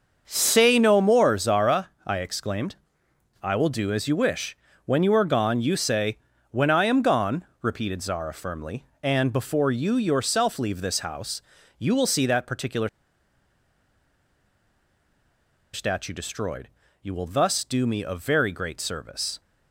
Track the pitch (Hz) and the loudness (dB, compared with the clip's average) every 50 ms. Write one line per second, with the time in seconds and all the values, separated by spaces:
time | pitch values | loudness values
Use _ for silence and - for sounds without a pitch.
0 | _ _ _ _ _ - - - - - - 226 233 240 247 240 226 220 208 202 | _ _ _ _ _ -8 -4 -2 0 4 4 6 6 6 6 6 6 6 6 6
1 | 190 202 226 247 214 139 110 95 - 117 104 104 104 117 143 185 185 - _ _ | 6 6 6 6 6 4 2 2 2 2 2 4 4 4 2 0 -2 -8 _ _
2 | _ - 101 92 92 - - - - 107 98 101 127 196 - _ _ _ _ _ | _ -6 -4 -4 -4 -6 -8 -8 -6 -4 -4 -4 -4 -6 -8 _ _ _ _ _
3 | _ _ _ _ _ _ _ _ - 95 98 107 151 165 127 113 101 98 104 107 | _ _ _ _ _ _ _ _ -4 -2 0 2 0 0 0 -2 -2 0 -2 -2
4 | - - 147 180 254 - 82 - - - - _ _ _ _ _ _ - 127 147 | 0 -2 0 2 0 0 0 -4 -10 -12 -12 _ _ _ _ _ _ -2 0 2
5 | 180 196 214 220 208 160 139 117 107 110 117 120 117 143 190 185 - - 117 107 | 4 4 4 2 2 2 2 2 2 2 0 0 0 0 0 0 0 0 0 0
6 | 107 107 107 _ _ _ _ _ _ _ - 117 143 147 156 165 190 220 247 269 | 0 -2 -4 _ _ _ _ _ _ _ -2 0 2 4 4 4 4 4 2 2
7 | 240 262 160 117 101 98 120 175 - _ _ _ - 117 - - 113 101 92 90 | 4 2 2 2 2 0 -2 -4 -6 _ _ _ -4 -4 -2 -2 -4 -4 -4 -6
8 | 90 98 92 82 80 78 73 - - 92 85 78 76 78 95 131 _ _ _ _ | -4 -6 -6 -4 -6 -8 -10 -8 -8 -8 -8 -8 -8 -10 -10 -10 _ _ _ _
9 | - 139 139 131 131 131 113 131 123 - - 151 143 139 123 117 147 196 240 262 | -2 0 2 2 2 2 0 -2 -2 0 0 2 2 2 2 0 0 0 0 0
10 | 220 175 143 135 - - - 226 240 226 - - 123 104 98 87 95 92 - - | 2 2 0 0 0 0 0 0 0 0 0 -2 -2 -2 -2 -2 -4 -4 -4 -4
11 | - 82 76 73 104 - - - _ _ _ - - _ _ _ 110 170 240 269 | -6 -6 -10 -10 -8 -8 -10 -10 _ _ _ -20 -20 _ _ _ -2 0 0 2
12 | 262 - - 151 135 123 123 123 - - 127 - - 120 - 117 110 104 _ _ | 0 0 0 0 2 2 2 0 0 -4 -8 -6 -6 -6 -2 -2 -2 -2 _ _
13 | _ _ _ _ _ _ _ _ _ _ _ _ _ _ _ _ _ _ _ _ | _ _ _ _ _ _ _ _ _ _ _ _ _ _ _ _ _ _ _ _
14 | _ _ _ _ _ _ _ _ _ _ _ _ _ _ _ _ _ _ _ _ | _ _ _ _ _ _ _ _ _ _ _ _ _ _ _ _ _ _ _ _
15 | _ _ _ _ _ _ _ _ _ _ _ _ _ _ - - - 104 92 90 | _ _ _ _ _ _ _ _ _ _ _ _ _ _ -16 -6 -4 -2 -4 -2
16 | - - 90 87 87 - - - 110 90 71 65 67 - _ _ _ _ _ _ | -4 -8 -10 -10 -10 -10 -8 -6 -6 -6 -6 -8 -12 -16 _ _ _ _ _ _
17 | _ 98 95 85 90 82 90 135 160 190 - - - _ 131 127 127 117 110 104 | _ -8 -6 -6 -6 -2 0 0 2 2 0 -4 -4 _ -2 0 0 0 0 -2
18 | 92 - 92 87 - - 147 156 127 101 87 - 92 82 73 - - - 90 76 | -4 -6 -8 -6 -2 0 2 2 2 0 -2 -4 -6 -6 -6 -8 -8 -6 -6 -8
19 | 57 55 - - - - - - _ _ _ _ _ _ | -10 -12 -10 -8 -8 -8 -8 -12 _ _ _ _ _ _